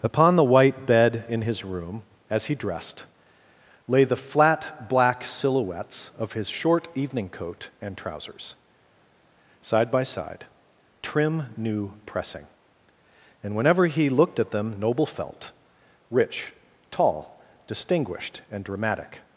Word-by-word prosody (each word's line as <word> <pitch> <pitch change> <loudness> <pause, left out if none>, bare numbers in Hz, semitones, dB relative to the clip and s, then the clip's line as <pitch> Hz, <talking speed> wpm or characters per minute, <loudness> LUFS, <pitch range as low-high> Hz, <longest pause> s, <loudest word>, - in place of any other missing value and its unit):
Upon 155 +10 +6
the 165 - +7
white 130 0 +6
bed 115 -1 +5
in 115 -1 -2
his 110 -4 -3
room, 90 +3 -9 0.3
as 110 0 -1
he 150 - -2
dressed, - - -7 0.8
lay 130 +2 +5
the 125 -1 0
flat 155 +3 +2
black 125 -1 +3
silhouettes 125 -7 -3
of 110 -2 -6
his 110 -3 -5
short 170 0 +1
evening 130 -7 -4
coat - - -11
and - - -10
trousers, - - -11 1.1
side 115 +1 +1
by 130 +2 +2
side, 130 -1 -8 0.6
trim 150 -4 -1
new 105 -3 -4
pressing; - - -7 1.0
and 100 +1 -7
whenever 170 +10 +5
he 155 -3 +1
looked 150 +7 +3
at - - 0
them 110 +1 -3
Noble 120 +8 +1
felt - - -10 0.6
rich, - - 0 0.4
tall, - - -1 0.2
distinguished, - - -3
and 100 -2 -8
dramatic. 105 +2 -5
125 Hz, 125 wpm, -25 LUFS, 110-145 Hz, 1.1 s, the